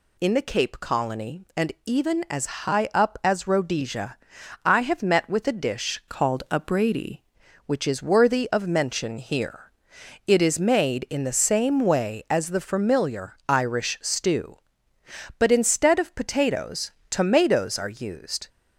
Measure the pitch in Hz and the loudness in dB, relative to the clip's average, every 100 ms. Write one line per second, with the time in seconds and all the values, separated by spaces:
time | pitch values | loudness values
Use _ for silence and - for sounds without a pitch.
0 | _ _ 180 247 - - 127 - - 120 | _ _ 0 0 0 0 0 -2 -2 0
1 | 117 110 110 165 - - 160 - - 254 | 0 -6 -8 -12 -8 -4 -4 -4 -2 -2
2 | 302 330 - 143 - - - 208 220 - | 0 -2 -2 -6 -6 -8 -2 0 0 0
3 | 214 - 185 190 190 196 175 170 131 117 | 0 0 -2 0 0 0 0 -4 -2 -6
4 | 104 - _ - - - 170 202 247 339 | -8 -12 _ -20 -18 -4 2 2 2 -2
5 | 190 170 - 208 277 220 127 104 - - | 2 2 2 -2 -2 -2 -4 -2 -6 -8
6 | _ - 139 131 - 151 - 185 226 180 | _ -2 0 0 -2 -4 0 0 0 0
7 | - - _ _ - - - 143 147 135 | -6 -14 _ _ -20 -20 -6 -2 -2 -2
8 | 139 202 240 254 254 214 190 170 135 - | 2 6 6 4 0 -2 0 0 0 -4
9 | 113 113 123 143 107 - - _ _ - | -6 -8 -4 -4 -4 -8 -20 _ _ -20
10 | - - - 190 165 160 196 247 139 123 | -20 -10 2 4 4 2 2 2 2 -2
11 | - 143 131 - - 214 254 277 220 147 | -4 -4 -2 -2 0 2 2 2 2 2
12 | 110 110 - 160 165 185 - 190 208 262 | 0 -8 -2 -2 0 -6 -2 -2 2 2
13 | 165 107 95 - - 131 127 120 - - | 0 -4 -10 -10 0 0 2 -2 -4 -6
14 | - - 190 143 - - _ _ _ _ | -6 -2 0 0 -2 -16 _ _ _ _
15 | - - - - 226 233 226 - 294 339 | -20 -18 -18 0 4 4 4 4 4 4
16 | 339 - - - 277 123 - - - _ | 0 -6 -4 0 0 -2 -6 -10 -10 _
17 | _ - 185 269 349 147 92 - 101 113 | _ 0 4 4 6 2 0 -6 -8 -8
18 | 113 82 - - - _ _ | -10 -10 -10 -10 -10 _ _